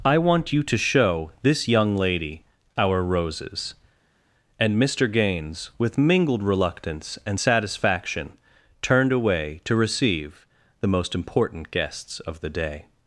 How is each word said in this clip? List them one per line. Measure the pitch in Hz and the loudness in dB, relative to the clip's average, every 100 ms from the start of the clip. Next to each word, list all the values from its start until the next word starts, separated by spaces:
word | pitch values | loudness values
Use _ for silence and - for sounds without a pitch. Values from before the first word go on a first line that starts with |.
I | 135 156 | 4 2
want | 175 170 165 | 4 2 2
you | 147 | -2
to | 143 113 | 0 -2
show | - 143 104 82 80 _ | 2 4 4 0 -6 _
this | 131 143 - | 0 0 2
young | 113 107 | 2 2
lady | 98 92 90 78 78 _ _ _ | 2 0 -2 -6 -12 _ _ _
our | - 98 92 | -2 0 0
roses." | 90 90 82 78 - - - - _ _ _ _ _ _ _ _ | 0 0 -2 -6 -12 -12 -12 -14 _ _ _ _ _ _ _ _
And | 110 104 | 0 2
Mister | 135 - 127 | 0 2 0
Gaines, | 110 104 90 78 82 - _ | 2 2 0 -6 -10 -14 _
with | 117 - | -2 2
mingled | 151 185 165 117 | 4 4 2 2
reluctance | 101 95 90 - - 78 - - - | 2 2 2 -2 -8 -8 -10 -10 -6
and | |
satisfaction, | 98 - 117 104 - 107 90 - 85 71 - _ _ _ _ | 0 2 2 0 -2 0 0 -4 -8 -8 -14 _ _ _ _
turned | - 127 131 | 2 2 4
away | 127 113 85 76 78 | 2 2 0 -2 -8
to | - | -2
receive | 113 110 - 127 82 73 - _ _ _ _ | 0 2 2 0 0 -4 -16 _ _ _ _
the | 101 | 0
most | 92 87 | 0 0
important | 92 82 - 113 82 78 | -6 -2 0 0 -4 -6
guests | 90 76 - - - | -4 -4 -8 -14 -12
of | - 80 | -10 -8
the | 78 | -8
day. | 80 78 73 - _ | -4 -6 -8 -16 _